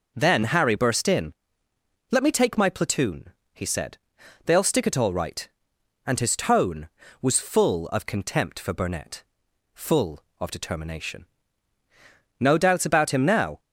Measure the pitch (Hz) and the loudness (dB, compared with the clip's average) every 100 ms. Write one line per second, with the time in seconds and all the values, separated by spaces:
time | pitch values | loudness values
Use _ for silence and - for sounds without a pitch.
0 | _ 117 151 147 110 170 139 104 120 - | _ 0 2 2 2 2 2 2 0 0
1 | - 165 78 - _ _ _ _ _ _ | 0 -2 -2 -14 _ _ _ _ _ _
2 | _ 254 285 294 254 - 190 - 170 - | _ 2 2 2 0 2 0 0 -2 0
3 | 120 73 - _ _ - 95 - 65 - | 0 -2 -16 _ _ -10 -6 -4 -6 -12
4 | _ _ - _ - 175 196 254 226 135 | _ _ -20 _ 2 2 4 0 0 0
5 | 110 87 80 - - _ _ _ _ _ | 0 0 -4 -8 -14 _ _ _ _ _
6 | - 127 120 - - 240 110 78 78 _ | -6 -2 -2 -2 2 2 2 -4 -12 _
7 | - - 131 - - 220 185 87 82 110 | -20 -4 -2 -2 0 2 2 0 -2 -6
8 | - 101 - 156 98 - - 87 90 85 | -4 -6 -4 -4 -4 -6 -8 -4 -4 -6
9 | - - _ _ _ _ _ - - 156 | -10 -18 _ _ _ _ _ -16 0 0
10 | 90 73 _ _ 90 92 - 82 80 80 | 0 -6 _ _ -8 -8 -8 -8 -6 -10
11 | - - - _ _ _ _ _ _ _ | -10 -12 -20 _ _ _ _ _ _ _
12 | - _ _ _ 127 160 185 180 170 160 | -20 _ _ _ 2 4 4 2 2 2
13 | 151 131 143 214 85 76 _ | 2 2 2 2 -2 -8 _